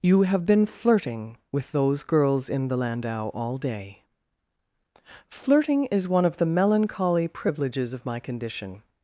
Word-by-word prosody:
You 190 +2 +6
have 190 -2 0
been 210 0 +6
flirting 125 - 0
with 140 +1 -5
those 140 -1 +1
girls 140 -4 +2
in 135 -1 -2
the 130 -1 -2
landau 115 -3 -4
all 120 +3 -5
day." 105 -7 -8 1.2
"Flirting 285 -1 +2
is 195 -2 0
one 180 -1 +3
of 175 0 +1
the 170 - +2
melancholy 185 -1 +2
privileges 135 -6 -3
of 130 -1 -10
my 120 -1 -4
condition. 115 -5 -9
140 Hz, 145 wpm, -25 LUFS, 120-185 Hz, 1.2 s, You